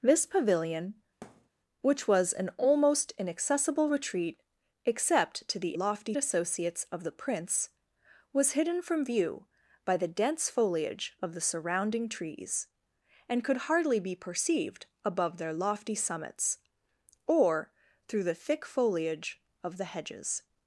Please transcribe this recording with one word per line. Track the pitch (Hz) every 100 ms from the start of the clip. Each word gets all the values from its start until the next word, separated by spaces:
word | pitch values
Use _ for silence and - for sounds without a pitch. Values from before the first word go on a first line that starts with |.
This | 240 330
pavilion, | - 381 220 170 165 160 185 214 _ _ - _ _ _ _ _
which | 262 226 -
was | 190 180
an | - 185 -
almost | 254 294 285 294 - -
inaccessible | 185 170 - 285 302 294 302
retreat | 285 - 185 170 - _ _ _ _
except | - 233 - 320 170 - -
to | 190
the | 175
lofty | 170 202 208 226 196
associates | 180 175 170 - 170 170 -
of | 170
the | 165
prince, | - - 196 175 - - _ _ _ _ - _
was | 269 277
hidden | 277 320 349
from | - 330
view | 254 233 165 - _ _ _ _ -
by | 185
the | 175
dense | 170 240 320 -
foliage | - 214 165 156 - - _
of | 180
the | 165
surrounding | - 170 165 180 214 226 226
trees, | - 160 - - - - _ _ _ _ _ -
and | 240
could | 240 254 -
hardly | 320 311 226
be | 185
perceived | 180 - 175 - 330 175 - - _
above | 202 180 170 170
their | 165
lofty | 160 196 208 -
summits, | 208 - 165 156 - - - _ _ _ _ _ _ -
or | 320 185 160 - _ _ _ -
through | 214
the | 175
thick | 165 - 302 -
foliage | - 240 175 160 160 165 - _ _
of | 180 185
the | 175
hedges. | 170 - 98 - - _ _